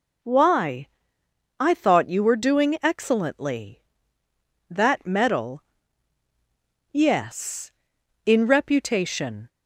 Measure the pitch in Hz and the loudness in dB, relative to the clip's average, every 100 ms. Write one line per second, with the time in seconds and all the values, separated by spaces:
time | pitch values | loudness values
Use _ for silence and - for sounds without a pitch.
0 | _ _ 233 254 320 311 143 127 143 _ | _ _ 0 2 4 2 -2 -6 -14 _
1 | _ _ _ _ _ _ 285 339 202 175 | _ _ _ _ _ _ -2 0 4 4
2 | - 185 214 233 254 285 285 311 302 339 | 4 0 2 2 2 2 0 0 -2 -4
3 | - 226 156 - 143 120 104 113 _ _ | -2 -2 -2 -6 -6 -6 -10 -20 _ _
4 | _ _ _ _ _ _ _ 175 233 277 | _ _ _ _ _ _ _ -2 0 0
5 | 185 190 240 160 113 135 _ _ _ _ | -2 -2 0 -2 -4 -12 _ _ _ _
6 | _ _ _ _ _ _ _ _ _ 285 | _ _ _ _ _ _ _ _ _ 0
7 | 302 175 113 - - - - _ _ _ | 2 0 -4 -12 -12 -14 -16 _ _ _
8 | _ _ - 226 226 277 - 285 - 214 | _ _ 2 2 4 2 2 -2 0 -4
9 | 180 - 135 104 113 _ | -4 -6 -8 -8 -16 _